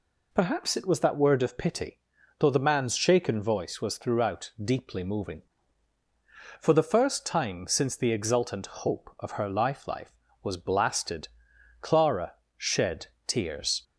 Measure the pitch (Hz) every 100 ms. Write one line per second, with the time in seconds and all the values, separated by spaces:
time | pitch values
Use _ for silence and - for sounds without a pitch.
0 | _ _ _ - 180 311 - - 190 -
1 | 151 147 143 139 123 - - - - _
2 | _ _ _ _ 151 131 143 143 127 -
3 | - 180 180 110 104 104 85 - 110 -
4 | 123 117 113 98 - - 104 127 - 95
5 | 92 107 95 80 _ _ _ _ _ _
6 | _ _ _ - - - - 151 151 220
7 | 269 - - 175 120 87 90 - 135 -
8 | 123 113 104 120 120 98 - - - -
9 | - - - - 104 98 123 147 - -
10 | - _ _ _ 104 90 - 95 117 -
11 | - 82 - _ _ _ _ _ - 160
12 | 156 101 82 - _ _ - - 107 80
13 | - _ - 123 82 71 - - _